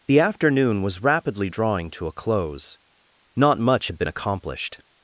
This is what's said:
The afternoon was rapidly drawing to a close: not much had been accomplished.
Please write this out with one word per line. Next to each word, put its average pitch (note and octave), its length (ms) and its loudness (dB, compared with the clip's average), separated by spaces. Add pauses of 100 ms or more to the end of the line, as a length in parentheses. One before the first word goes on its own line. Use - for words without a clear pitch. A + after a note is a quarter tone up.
The C#3 120 6
afternoon C3+ 640 2
was F#2+ 200 -4
rapidly A2+ 480 -2
drawing F#2 440 -2
to E2+ 160 -8
a D#2 40 -6
close: E2+ 680 -4 (580)
not C#3 240 4
much A#2+ 300 2
had E2+ 100 -8
been E2+ 120 -2
accomplished. D#2+ 720 -6 (240)